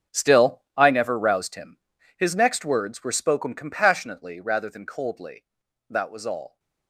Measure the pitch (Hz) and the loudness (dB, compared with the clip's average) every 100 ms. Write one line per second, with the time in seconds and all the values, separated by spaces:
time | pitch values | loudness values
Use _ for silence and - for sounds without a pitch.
0 | _ - - 131 131 - _ - 143 127 | _ -4 6 6 6 0 _ 4 4 6
1 | 120 120 107 95 92 - - - _ _ | 0 0 2 0 -2 -14 -18 -20 _ _
2 | _ _ 180 180 240 - 156 123 101 - | _ _ -4 2 0 0 -2 -2 -2 -8
3 | 127 - - 147 139 117 151 - 202 175 | -6 -4 -2 -2 -4 -10 -12 2 2 2
4 | - 90 90 87 98 110 104 101 98 - | -6 -12 -14 -10 -4 -4 -4 -12 -14 -8
5 | 127 - 85 58 _ _ _ _ _ 110 | -8 -8 -14 -16 _ _ _ _ _ -4
6 | 92 110 110 87 67 _ _ _ | -4 -8 -8 -8 -10 _ _ _